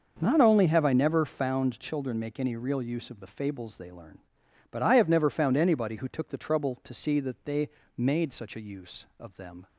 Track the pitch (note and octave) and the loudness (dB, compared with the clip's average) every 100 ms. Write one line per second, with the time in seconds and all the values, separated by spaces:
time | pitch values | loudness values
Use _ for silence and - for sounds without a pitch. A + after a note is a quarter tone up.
0 | _ - E3+ D#4 A#3 G#3+ F3 E3 D3 B2+ | _ -4 2 6 6 6 6 4 4 4
1 | D3 D#3+ D3+ - C3 C3 C3 A#2 - D#3 | 4 2 0 -4 -2 0 -2 -4 -8 -6
2 | C3+ A2+ A2+ - C3 A#2 B2+ C#3 A#2+ A#2+ | -4 -6 -6 -4 -4 -4 -4 -4 -4 -8
3 | - G#2+ G2 - C#3+ C#3 A2+ - F2+ F2+ | -8 -16 -16 -6 -6 -6 -12 -12 -16 -16
4 | D#2+ - _ _ _ _ _ A#2+ C#3+ B3+ | -18 -20 _ _ _ _ _ -2 4 4
5 | E3+ E3 D3+ - C#3+ C3 F3+ C#3 A2 A2 | 6 4 2 2 0 2 2 2 -2 -6
6 | B2+ - - C3+ - D#3 C#3+ B2 - A#2+ | -8 -8 -8 -10 -2 -2 0 -6 -12 -8
7 | - D3 C3+ A#2+ - D3 D3 _ _ - | -2 -2 -2 -8 -6 -4 -4 _ _ -2
8 | B2 D#3 D#3 - G#2+ - G#2 G2 F#2 - | 0 0 -2 -6 -12 -10 -12 -12 -12 -16
9 | - _ A2 - F2+ F2 F#2+ | -18 _ -18 -14 -16 -16 -20